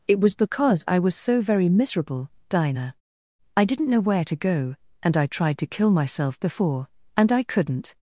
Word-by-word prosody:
It 200 0 +4
was 205 -1 +4
because 220 - +1
I 180 - +2
was 180 -1 +3
so 245 +4 +3
very 200 -5 +2
miserable, 165 - 0 0.2
Dinah... 135 -8 -2 0.6
I 205 +1 +5
didn't 270 +6 -1
know 240 -2 +4
where 200 -4 +1
to 160 - -2
go... 145 -6 -2 0.3
and 165 -2 +2
I 150 -2 +2
tried 150 0 -1
to - - -2
kill 210 +7 +1
myself 145 -5 0
before, 155 -7 -2 0.3
and 215 +2 +5
I 245 +1 +3
couldn't. 160 - -3
180 Hz, 185 wpm, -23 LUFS, 145-210 Hz, 0.6 s, I